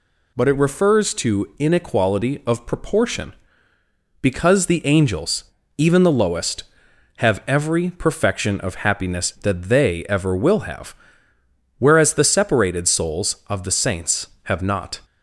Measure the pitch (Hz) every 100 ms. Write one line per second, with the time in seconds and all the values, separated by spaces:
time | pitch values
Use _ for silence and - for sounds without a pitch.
0 | _ _ _ - 127 139 139 - 202 214
1 | 202 - 117 101 98 _ 127 175 170 113
2 | 95 101 120 143 - 117 - - - 202
3 | 233 - 80 - _ _ _ _ _ _
4 | _ _ 135 - 170 196 175 170 139 156
5 | 143 80 73 - - _ _ - 160 180
6 | 180 131 92 85 - - - _ _ _
7 | _ - 117 98 - 143 151 170 175 -
8 | 160 - 101 - 107 98 92 - 107 101
9 | 92 87 87 - 104 87 92 131 123 85
10 | - 101 95 92 139 208 101 71 - -
11 | _ _ _ _ _ _ _ _ 131 160
12 | 156 - 143 - 208 139 95 87 87 -
13 | 82 80 104 - _ 101 92 - 131 87
14 | 82 - - _ - 92 95 98 - -
15 | _ _